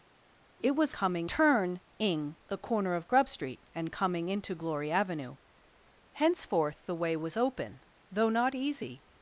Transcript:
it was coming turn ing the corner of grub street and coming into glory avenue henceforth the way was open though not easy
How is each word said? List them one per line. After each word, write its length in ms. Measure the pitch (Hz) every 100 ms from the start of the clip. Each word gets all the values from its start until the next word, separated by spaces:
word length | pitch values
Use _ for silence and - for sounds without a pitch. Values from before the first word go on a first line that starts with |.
| _ _ _ _ _ _
it 120 | 254
was 180 | 285 311
coming 380 | - 185 175 170
turn 520 | - 311 247 180 180 _ _
ing 360 | 214 156 147 160 -
the 100 | 196
corner 380 | - 220 190
of 120 | 175 165
grub 220 | 254 277
street 360 | - 131 - -
and 160 | 165 165
coming 380 | - 190 175 170
into 260 | 202 196
glory 360 | 165 165 147 147
avenue 440 | 175 196 160 127 120 _ _ _ _ _ _ _
henceforth 720 | - 208 359 - 185 151 156
the 100 | -
way 220 | 170 170 160
was 180 | 160 220
open 440 | 262 247 113 123 - _ _
though 180 | 196 226
not 260 | 226 254
easy 460 | 262 277 285 - 127 _ _